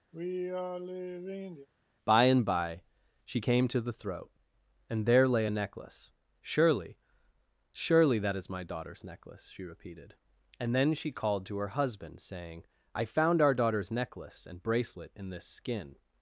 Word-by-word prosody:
By 110 +2 +8
and 130 -1 +6
by 85 -2 -1 0.4
she 120 - -3
came 125 +3 +3
to 125 +1 0
the 120 +1 -4
throat, 100 -6 -9 0.6
and 110 -1 -2
there 130 +2 +7
lay 115 -3 +3
a 105 - 0
necklace. 105 -1 -6 0.3
'Surely - - +2 0.7
Surely 165 -8 +5
that 100 -1 -1
is 95 -1 -6
my 95 -1 -6
daughter's 80 -1 -10
necklace,' - - -15
she 95 - -12
repeated, 85 -1 -15 0.5
and 120 0 -1
then 135 +5 +4
she 155 0 -5
called 105 -5 -2
to 100 0 -6
her 100 0 -3
husband, 105 - -3
saying: 85 -3 -10 0.3
'I 115 - -1
found 155 +8 +3
our 145 -2 +7
daughter's 110 -5 +1
necklace 120 +1 -6
and 90 0 -14
bracelet 115 +1 -2
in 95 -3 -10
this 90 -2 -10
skin. 70 -1 -7
110 Hz, 150 wpm, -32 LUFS, 95-125 Hz, 0.7 s, By